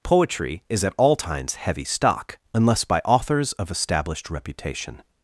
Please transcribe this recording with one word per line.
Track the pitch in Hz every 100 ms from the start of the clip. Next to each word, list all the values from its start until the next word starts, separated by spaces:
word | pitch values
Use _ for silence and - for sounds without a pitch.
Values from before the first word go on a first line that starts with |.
Poetry | - 180 170 - 65 76 _
is | 110
at | 95 -
all | 135
times | 151 87 73 65
heavy | - - 73
stock, | 67 - 127 82 - - _
unless | 113 117 110
by | - 85
authors | - 120 - 147 139
of | - 92
established | 90 - 80 82 76 -
reputation." | 80 - 69 - 64 - - _ _